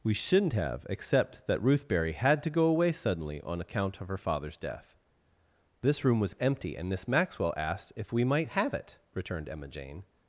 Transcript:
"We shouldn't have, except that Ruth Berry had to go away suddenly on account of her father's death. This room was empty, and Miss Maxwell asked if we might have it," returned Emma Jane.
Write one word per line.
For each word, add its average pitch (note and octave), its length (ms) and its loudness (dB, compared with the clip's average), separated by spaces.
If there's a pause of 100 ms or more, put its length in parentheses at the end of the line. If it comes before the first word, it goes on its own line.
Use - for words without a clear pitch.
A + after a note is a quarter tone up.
"We A2 100 2
shouldn't F3+ 400 2
have, C#2+ 360 -2
except - 580 0
that F#2 140 2
Ruth C#3 260 2
Berry E2 260 2
had C#3 300 2
to D#3+ 60 -2
go D#3+ 160 4
away E3 260 4
suddenly D#2+ 500 -2
on F2 200 -4
account G2 400 -4
of F#2 80 -8
her F#2+ 100 -4
father's D2+ 380 -4
death. - 400 -10 (840)
This C#3+ 220 2
room A#2+ 160 6
was G2 200 0
empty, B2+ 360 0
and F2+ 120 -6
Miss F#2 200 -2
Maxwell B2+ 480 0
asked D#2+ 400 -4
if - 160 -8
we A#2+ 120 2
might C#3 260 0
have A3+ 240 -2
it," - 240 -10 (160)
returned F2 340 -4
Emma D2 200 -10
Jane. C#2+ 360 -12 (240)